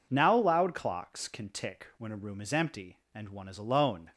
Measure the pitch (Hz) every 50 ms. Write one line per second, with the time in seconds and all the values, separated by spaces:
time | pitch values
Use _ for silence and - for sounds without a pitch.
0 | _ _ 127 135 151 180 220 247 220 175 147 - - - - - - 110 90 87
1 | - - - - - - - - 107 101 - - - 104 92 _ - - _ _
2 | 117 110 110 101 98 104 101 98 104 101 143 156 165 147 - 107 92 90 85 _
3 | _ _ _ 107 107 98 101 98 95 98 92 101 104 113 127 143 147 131 101 85
4 | 82 - _